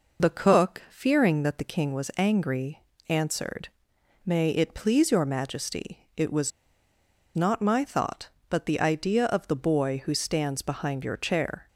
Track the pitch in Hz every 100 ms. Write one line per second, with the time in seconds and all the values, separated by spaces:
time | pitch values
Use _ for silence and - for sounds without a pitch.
0 | _ _ 170 - 294 233 180 - - -
1 | 254 294 220 151 147 - 143 - 143 135
2 | 139 - 196 214 139 131 135 156 _ _
3 | - 160 156 - - - - _ _ _
4 | _ _ 190 170 160 156 160 - 214 254
5 | 320 202 139 135 135 139 - - - -
6 | _ - 160 151 143 _ _ _ _ _
7 | _ _ _ 160 180 220 208 240 285 -
8 | - - - _ _ 170 - 151 156 156
9 | 185 220 240 196 - 143 160 151 135 135
10 | - 147 - 160 147 139 - 143 147 139
11 | 123 110 - 170 139 - -